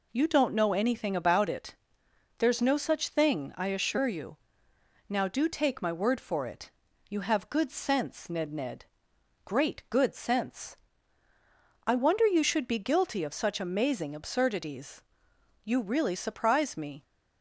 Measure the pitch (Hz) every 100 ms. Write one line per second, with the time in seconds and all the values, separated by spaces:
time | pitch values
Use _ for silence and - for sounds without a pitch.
0 | _ 233 320 285 220 196 214 190 226 233
1 | 208 190 170 175 196 143 - - _ _
2 | _ _ _ _ 233 233 240 285 - 311
3 | - - 302 190 139 - 190 190 - -
4 | 269 175 117 151 _ _ _ _ _ _
5 | _ 202 190 254 320 - 294 254 175 165
6 | 214 262 - 160 123 - - _ _ _
7 | _ 202 185 214 - 294 277 - - 277
8 | 165 - - 170 156 151 127 113 - _
9 | _ _ _ _ - 214 302 - _ 247
10 | 240 - - 254 151 - - - _ _
11 | _ _ _ _ _ _ _ _ - 247
12 | 277 427 440 339 294 311 262 226 196 330
13 | 370 202 151 - 214 - 180 185 277 269
14 | 147 151 - - 254 202 151 131 139 -
15 | _ _ _ _ _ _ 208 254 190 277
16 | 254 - - - 226 269 285 - 147 143
17 | _ _ _ _